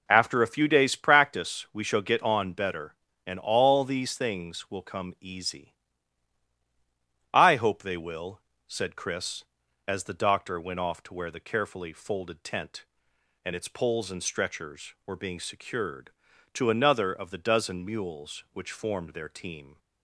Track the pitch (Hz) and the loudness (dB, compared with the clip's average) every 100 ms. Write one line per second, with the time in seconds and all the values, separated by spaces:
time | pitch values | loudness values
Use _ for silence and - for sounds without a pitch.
0 | _ 107 117 127 110 - 151 151 135 - | _ 6 6 2 2 2 4 6 4 2
1 | - 147 143 - 85 - - 104 - 110 | 6 8 8 0 -6 -8 -10 -6 0 0
2 | 95 117 117 107 95 87 98 82 76 _ | 2 0 2 0 0 -4 -4 -4 -12 _
3 | _ _ - 92 - 113 135 139 131 135 | _ _ -10 -8 2 6 6 6 2 -4
4 | 127 - 123 95 85 85 - 98 - 98 | -4 -4 -4 -4 -8 -12 -10 -12 -8 -8
5 | 90 - 95 92 87 71 67 _ _ _ | -8 -12 -14 -8 -8 -8 -20 _ _ _
6 | _ _ _ _ _ _ _ _ _ _ | _ _ _ _ _ _ _ _ _ _
7 | _ _ _ 127 175 139 110 95 95 87 | _ _ _ 6 6 6 2 0 -6 -6
8 | 82 82 90 101 _ _ _ - 92 - | -6 -8 -8 -12 _ _ _ -6 -6 -6
9 | - 87 - - - _ _ _ - 98 | -6 -6 -6 -10 -14 _ _ _ -6 -6
10 | - 92 104 98 - 87 87 90 90 82 | -6 0 2 2 0 -8 -6 -4 -4 -4
11 | - 90 85 82 - 110 101 95 85 78 | -10 -8 -8 -10 -4 -4 -2 -6 -10 -12
12 | - 101 87 82 - 104 78 - _ _ | -6 -6 -6 -12 -8 -8 -8 -14 _ _
13 | _ _ _ _ 92 87 - - 123 117 | _ _ _ _ -8 -6 -10 -2 0 0
14 | 95 92 - - 95 - 78 73 - _ | -4 -6 -6 -2 -4 -4 -12 -14 -18 _
15 | - 92 95 87 - - - 127 95 67 | -12 -8 -8 -8 -10 -12 -8 -4 -4 -8
16 | - _ _ _ _ - 120 113 143 123 | -18 _ _ _ _ 0 2 6 6 6
17 | 95 92 90 90 113 113 104 90 90 110 | 2 -2 -8 -6 2 2 2 -6 -6 -6
18 | 92 76 73 - _ 95 90 - 110 98 | -6 -8 -14 -16 _ -12 -12 -6 -4 -2
19 | 85 82 78 - 95 78 69 73 _ _ | -4 -10 -10 -10 -12 -12 -16 -20 _ _